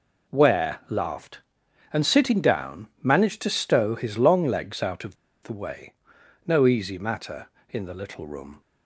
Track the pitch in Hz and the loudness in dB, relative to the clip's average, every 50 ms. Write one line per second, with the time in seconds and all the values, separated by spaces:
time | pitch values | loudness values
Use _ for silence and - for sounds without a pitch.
0 | _ _ _ _ _ _ - 135 147 131 104 87 80 78 - - _ - 110 101 | _ _ _ _ _ _ 4 6 6 6 6 4 0 -2 -4 -10 _ -4 -4 -2
1 | 85 85 73 73 - - - - _ _ _ _ _ _ _ _ _ _ - 151 | -2 -4 -6 -10 -12 -18 -20 -20 _ _ _ _ _ _ _ _ _ _ -2 -2
2 | 151 - - 285 277 - 233 196 151 139 98 71 65 67 69 87 110 _ _ _ | 0 4 4 2 4 4 0 2 4 2 2 2 -2 -10 -12 -14 -16 _ _ _
3 | - 131 139 170 214 196 - - - 214 - - - - 165 127 107 104 113 - | 2 4 4 4 4 2 -2 -6 -6 -6 -4 -4 0 2 2 2 2 0 -2 -4
4 | 123 110 101 110 123 151 180 185 170 135 104 85 73 98 107 - - 95 90 - | -6 -6 -2 4 4 4 4 4 2 0 -2 -2 -4 -8 -8 -6 -6 -6 -6 -8
5 | - 104 - _ _ _ _ _ _ - 113 101 101 76 69 - 67 - _ _ | -12 -14 -14 _ _ _ _ _ _ -12 -10 -8 -8 -10 -10 -12 -16 -20 _ _
6 | _ _ _ _ _ _ _ _ _ - 165 151 131 127 127 113 95 92 98 87 | _ _ _ _ _ _ _ _ _ 0 2 4 4 4 4 2 -2 -6 -10 -6
7 | 95 110 110 92 - - 78 71 - _ _ _ _ _ - 113 98 87 90 92 | -6 -6 -6 -6 -8 -12 -14 -14 -14 _ _ _ _ _ -8 -8 -8 -8 -8 -10
8 | 101 101 - - 80 76 73 69 67 71 73 76 _ _ _ _ _ | -10 -12 -12 -14 -12 -12 -12 -12 -12 -14 -18 -20 _ _ _ _ _